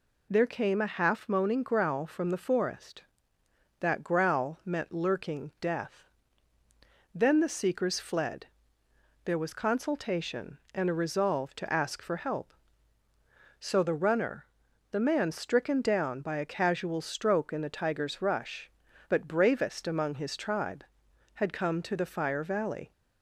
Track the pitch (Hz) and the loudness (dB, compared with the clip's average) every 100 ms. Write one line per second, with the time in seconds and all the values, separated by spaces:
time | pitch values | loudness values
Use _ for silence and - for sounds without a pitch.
0 | _ _ _ 208 240 - 208 196 208 - | _ _ _ 2 2 2 0 2 -2 2
1 | 170 214 - 190 196 254 247 226 170 139 | 2 2 0 2 2 0 2 2 2 0
2 | 160 - 175 180 - 254 151 123 - - | -4 -4 -2 -2 2 2 2 -4 -16 -20
3 | _ _ _ _ _ _ _ _ 175 156 | _ _ _ _ _ _ _ _ -2 -2
4 | 151 175 190 147 131 160 185 170 - 170 | 2 4 4 2 0 -6 -4 -4 -2 -2
5 | 180 190 - 147 147 _ 170 160 101 - | 0 0 -2 -6 -8 _ -4 -2 -6 -14
6 | _ _ _ _ _ _ _ _ _ _ | _ _ _ _ _ _ _ _ _ _
7 | _ 170 240 302 320 - 190 180 185 - | _ 2 4 6 4 0 0 0 -2 -2
8 | - 170 135 - - _ _ _ _ _ | -2 -2 -2 -6 -16 _ _ _ _ _
9 | _ _ - 170 160 - 220 240 - 294 | _ _ -4 -2 -2 -2 0 0 -2 -4
10 | - 175 - 123 - 139 _ 190 180 165 | -2 -2 -2 -8 -10 -16 _ -2 0 0
11 | 165 190 196 147 135 - - 160 143 - | 0 2 2 2 -4 -8 -2 -2 -2 -6
12 | - 170 277 190 - _ _ _ _ _ | -8 -6 -4 -6 -6 _ _ _ _ _
13 | _ _ _ _ - _ - 196 170 156 | _ _ _ _ -20 _ 0 2 2 2
14 | 196 226 156 - _ _ _ _ _ 208 | 2 2 -2 -6 _ _ _ _ _ -2
15 | 247 320 170 - - 240 269 269 226 202 | 2 2 0 -4 0 0 2 0 2 2
16 | 143 127 156 151 147 - 180 175 175 165 | 0 -4 -6 -6 -6 2 2 2 -2 -4
17 | - - 220 185 147 156 147 - 165 151 | -4 -2 4 4 2 -6 -6 -2 -2 -2
18 | 143 - 190 156 - - - _ _ - | -4 -2 0 0 -4 -14 -16 _ _ -20
19 | - 165 147 160 202 269 127 - - 160 | 0 0 2 4 6 6 0 -2 -4 -2
20 | 151 139 143 - - 208 110 95 - _ | -2 -2 -6 -6 -4 -2 -2 -6 -16 _
21 | _ _ _ - 196 - 180 165 - 185 | _ _ _ -2 -2 0 0 0 -2 -4
22 | 180 - 143 143 160 196 214 135 - _ | -2 -2 -2 -2 -2 -2 -2 -6 -10 _
23 | _ _ | _ _